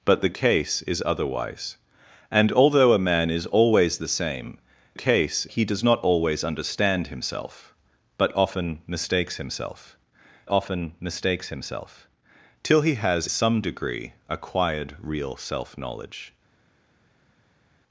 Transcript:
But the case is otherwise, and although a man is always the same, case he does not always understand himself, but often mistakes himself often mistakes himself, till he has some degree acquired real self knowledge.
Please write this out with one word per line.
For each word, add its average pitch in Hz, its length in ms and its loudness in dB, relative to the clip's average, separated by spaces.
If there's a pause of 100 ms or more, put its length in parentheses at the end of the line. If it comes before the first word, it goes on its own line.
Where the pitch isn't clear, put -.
But 95 180 6
the 95 80 2
case 87 540 0
is 90 220 -4
otherwise, 65 720 -4 (540)
and 107 200 4
although 131 420 6
a 95 120 2
man 85 240 2
is 85 160 -2
always 104 540 4
the 78 80 -6
same, 67 500 -6 (360)
case 101 560 0
he 113 160 -2
does 101 180 -2
not 120 180 4
always 82 440 0
understand 80 640 -2
himself, - 640 -12 (420)
but 98 200 2
often 87 500 0
mistakes 90 520 -4
himself - 580 -10 (540)
often 90 480 -2
mistakes 92 500 -4
himself, - 560 -10 (540)
till 151 180 4
he 151 140 2
has 92 340 0
some 113 340 2
degree 62 520 -6 (160)
acquired 78 720 -2
real 71 340 -6
self - 440 -8
knowledge. 58 560 -12 (1600)